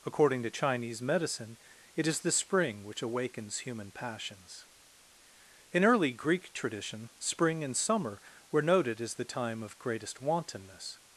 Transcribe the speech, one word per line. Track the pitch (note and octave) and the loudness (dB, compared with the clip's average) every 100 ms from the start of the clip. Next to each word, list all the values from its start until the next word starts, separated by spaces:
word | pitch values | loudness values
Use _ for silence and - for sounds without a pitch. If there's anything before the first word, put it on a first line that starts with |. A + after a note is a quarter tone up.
According | - - D3 B2+ | -4 4 4 6
to | A#2 | -2
Chinese | - C#3+ B2 A#2+ A2+ | 0 0 0 -2 -4
medicine, | B2+ F3 D#3+ - A2+ A#2 - - - - | 0 0 0 -4 -10 -14 -20 -20 -6 0
it | D#3 | 0
is | D3+ | 2
the | E3+ | 2
spring | - - F#3+ D#3 G#2 | 0 2 2 2 -2
which | G2+ G#2+ | -8 -4
awakens | A#2+ A#2+ B2+ - G#2 - | -2 0 -2 -6 -8 -8
human | C3+ A2+ G2+ | -6 -8 -10
passions. | - B2 G#2+ - G2+ F#2 - - - - - - - - - - - - | -8 -8 -8 -10 -12 -18 -18 -20 -20 -20 -20 -20 -20 -20 -20 -20 -20 -2
In | F3+ | 4
early | G3+ A#3+ D3 | 6 6 4
Greek | A#2+ C#3+ F3+ - | 2 2 2 0
tradition, | - B2 G#2 - A2 A2+ - | -6 -4 -4 -8 -10 -12 -8
spring | - - E3 D#3+ | -8 0 0 2
and | C#3+ A#2+ | -4 -2
summer | - A3 C3 G2+ - - - | 2 2 0 -8 -16 -20 0
were | D3+ | 2
noted | D3+ F#3 C3 A2 | 6 6 4 -2
as | A#2 - | -4 -4
the | A#2 | -4
time | C#3 A#2+ A2+ | -2 -2 -4
of | G#2+ - | -8 -6
greatest | B2+ A2+ G#2+ - | -4 -4 -4 -4
wantonness. | C3+ E3+ D#3 G2+ F#2+ F#2+ - - - | 0 0 -2 -10 -14 -14 -14 -14 -20